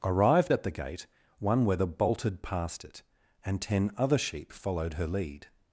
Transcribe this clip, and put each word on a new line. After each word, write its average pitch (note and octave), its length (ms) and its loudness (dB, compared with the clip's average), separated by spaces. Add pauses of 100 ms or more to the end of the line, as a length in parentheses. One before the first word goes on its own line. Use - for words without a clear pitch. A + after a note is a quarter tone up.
Arrived A2 500 4
at C3+ 120 2
the F#2+ 80 -2
gate, D2+ 360 -8 (320)
one A2+ 260 2
wether F#2+ 220 2
bolted G2+ 540 -2
past - 440 -4
it, - 180 -18 (420)
and G2 160 -2
ten G2+ 360 0
other C3+ 220 2
sheep - 340 -6
followed E2 420 -4
her E2 120 -2
lead. D#2+ 400 -6 (260)